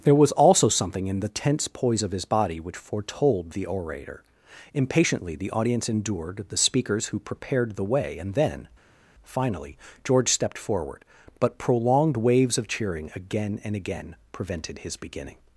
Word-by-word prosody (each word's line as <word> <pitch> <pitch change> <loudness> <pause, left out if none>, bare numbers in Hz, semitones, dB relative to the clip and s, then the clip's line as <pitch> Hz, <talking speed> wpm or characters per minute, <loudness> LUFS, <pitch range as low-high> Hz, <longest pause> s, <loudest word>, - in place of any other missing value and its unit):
There 145 -1 +8
was 145 -1 +7
also 185 -1 +8
something 95 -3 +1
in 95 0 -3
the 105 +2 -3
tense 145 +7 0
poise 115 -4 0
of 105 - -3
his 95 -3 -4
body 105 -6 0
which 90 +2 -11
foretold 105 - -1
the 95 +2 -6
orator. 85 -2 -8 0.5
Impatiently 130 - +1
the 100 +5 -7
audience 115 +1 0
endured 105 -3 -4
the - - -11
speakers 120 -4 +3
who 105 - -5
prepared 120 -4 -3
the 100 - -4
way 130 +8 -1
and 100 0 -8
then, - - -1 0.5
finally, 130 -8 -4 0.3
George 130 -3 +3
stepped - - +2
forward, - - -5 0.4
but - - +1
prolonged 130 +5 +3
waves 125 +1 +4
of 120 -5 -4
cheering 85 -10 -4
again 105 +3 -5
and 105 -1 -5
again 100 -4 -8 0.2
prevented - - -8
his - - -7
beginning. - - -13
110 Hz, 160 wpm, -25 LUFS, 95-130 Hz, 0.5 s, There